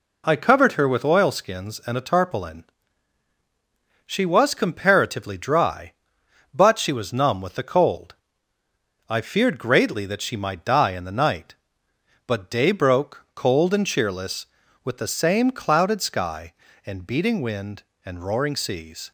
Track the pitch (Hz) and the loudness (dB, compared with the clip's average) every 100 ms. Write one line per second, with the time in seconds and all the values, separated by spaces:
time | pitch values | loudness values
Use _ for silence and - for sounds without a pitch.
0 | _ _ - 151 - 269 262 - 139 123 | _ _ 0 2 4 6 4 2 0 0
1 | 143 180 170 - - 92 101 117 - 120 | 2 4 2 -2 -10 -10 -10 -10 -6 -6
2 | 127 175 180 107 82 80 - _ _ _ | 0 0 0 -4 -8 -14 -20 _ _ _
3 | _ _ _ _ _ _ _ _ _ _ | _ _ _ _ _ _ _ _ _ _
4 | _ - 185 185 285 - 190 - 190 190 | _ -4 2 4 2 0 -2 0 4 4
5 | 113 123 104 95 120 156 123 - 85 _ | 4 -4 -8 -10 0 2 0 -2 -16 _
6 | _ _ _ _ _ 135 202 220 - 127 | _ _ _ _ _ 4 4 4 -2 -4
7 | 95 120 139 98 95 - - 180 156 90 | -4 0 0 0 -6 -8 0 2 2 0
8 | - - _ _ _ _ _ _ _ _ | -10 -20 _ _ _ _ _ _ _ _
9 | _ 113 - 190 247 156 113 143 262 110 | _ -4 -2 0 0 0 2 4 4 -2
10 | 95 101 - 110 98 95 - 135 117 92 | -6 -8 -6 -6 -6 -6 0 2 2 -2
11 | 90 104 147 107 - - _ _ _ _ | -8 -2 -2 -2 -10 -20 _ _ _ _
12 | _ _ - 113 92 117 151 202 139 127 | _ _ -4 -4 -2 0 0 2 4 4
13 | 147 - _ - 127 135 180 202 196 - | 2 -12 _ -2 2 4 2 0 0 0
14 | 107 92 92 - - _ _ _ 131 - | -2 -4 -8 -10 -14 _ _ _ -10 -6
15 | 110 - 165 208 254 254 - 156 190 214 | -8 -2 0 2 0 -2 0 2 2 -2
16 | - 117 87 78 85 _ _ _ - 95 | -4 -4 -4 -8 -14 _ _ _ -12 -10
17 | 90 127 220 220 120 104 101 104 _ _ | -4 -2 -2 -2 -4 -6 -8 -12 _ _
18 | 95 90 90 113 147 139 - 90 80 80 | -14 -10 -4 -2 -2 -4 -6 -8 -10 -18
19 | - | -16